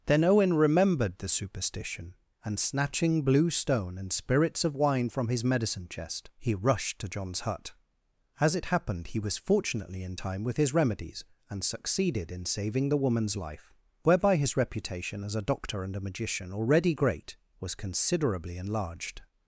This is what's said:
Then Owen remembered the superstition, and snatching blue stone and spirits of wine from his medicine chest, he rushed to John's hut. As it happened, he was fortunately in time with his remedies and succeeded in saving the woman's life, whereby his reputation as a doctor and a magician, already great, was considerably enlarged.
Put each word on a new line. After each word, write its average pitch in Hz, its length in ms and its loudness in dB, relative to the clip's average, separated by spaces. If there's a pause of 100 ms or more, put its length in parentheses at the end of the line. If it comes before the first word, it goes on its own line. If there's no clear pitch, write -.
Then 151 160 4
Owen 190 300 4
remembered 156 640 4
the 98 100 -2
superstition, - 840 -4 (280)
and 104 160 -2
snatching 156 640 0
blue 139 300 4
stone 95 460 0
and 95 140 -6
spirits 156 540 2
of 151 100 0
wine 135 340 2
from 120 180 -2
his 117 160 0
medicine 113 440 0
chest, - 520 -8
he 113 160 0
rushed 107 440 -2
to 101 100 -6
John's 95 320 -4
hut. - 320 -6 (680)
As 156 160 4
it 170 100 -4
happened, 95 420 -2
he - 120 -4
was 101 180 0
fortunately 107 640 -2
in 92 160 -6
time 95 300 -4
with 120 120 -2
his 143 160 2
remedies 131 520 0 (240)
and 98 160 -4
succeeded 117 640 0
in 90 140 -8
saving 110 440 0
the 147 80 2
woman's 117 380 2
life, 80 380 -10 (300)
whereby 180 340 6
his 143 180 0
reputation 101 720 -4
as 104 100 -6
a 110 60 0
doctor 104 420 -4
and 95 140 -6
a 98 40 -6
magician, 98 520 -6
already 147 420 2
great, 120 400 -2 (240)
was 92 160 -4
considerably 92 840 -2
enlarged. 92 680 -6 (240)